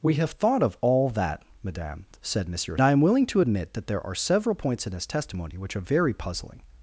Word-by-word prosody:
"We 155 -1 +3
have 160 0 0
thought 230 +9 +2
of - - 0
all 130 +2 +4
that, 90 -10 -3 0.2
Madame," 85 0 -9
said 95 -6 -3
Monsieur 85 -1 -4
I 135 +1 +7
am 140 0 +5
willing 240 - +5
to 195 - +2
admit 100 - +1
that - - -8
there - - -4
are 95 0 -7
several 200 - +2
points 130 - -3
in 100 - -6
his 90 0 -6
testimony 90 - -6
which 95 +2 -8
are - - -4
very 145 - +2
puzzling. 90 -5 -9
115 Hz, 230 wpm, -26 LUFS, -, 0.2 s, I